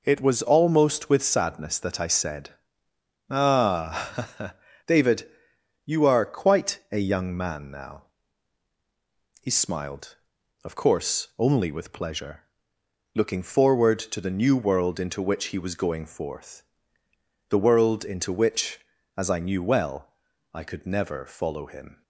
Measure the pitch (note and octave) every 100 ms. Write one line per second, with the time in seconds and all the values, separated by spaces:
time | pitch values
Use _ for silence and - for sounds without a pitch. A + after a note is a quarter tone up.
0 | - C#3 C3+ A#2+ - D3+ E3+ D#3 D3+ -
1 | - C#3 - - E2 - D2+ - F2+ -
2 | E2+ - E2 D2 C#2+ _ _ _ _ _
3 | _ _ _ C3+ C#3 C3+ A2 F2 D#2+ D#2+
4 | - - A2+ - F#2+ - _ _ - D#3+
5 | B2+ A2 - _ _ _ _ _ - D#3+
6 | D3 B2 G#2 - G3 G3 - - _ G#2
7 | G2 F#2+ F#2 F2+ F2+ D2+ C#2 C#2 C#2 D2+
8 | _ _ _ _ _ _ _ _ _ _
9 | _ _ _ _ - - - D#2+ C#2+ C#2
10 | - _ _ _ _ _ - - C#3 F2+
11 | - - - - B2 C#3 F2 D2+ - -
12 | E2+ D#2 C#2+ D2+ _ _ _ _ _ _
13 | _ - G#2 F#2 F2 - C3+ B2+ A2+ G#2+
14 | - - F#2 F#2 B2+ C3 G#2 F#2 F2+ F2+
15 | F2+ G2+ F#2+ G2+ - G2 F2 E2+ F2 D#2+
16 | D2+ - D2 C2 - - _ _ _ _
17 | _ _ _ _ _ G#2 A2+ A#2 A2+ A2
18 | - F#2 F#2 F#2 A2 - - - _ _
19 | _ - F#2 F2 F2 F#2+ F2 B2 D#2 C#2
20 | - _ _ _ _ E2 D#2+ D#2+ F#2 G2+
21 | F#2 C#2+ C2+ - E2+ D2+ C#2+ D2 - -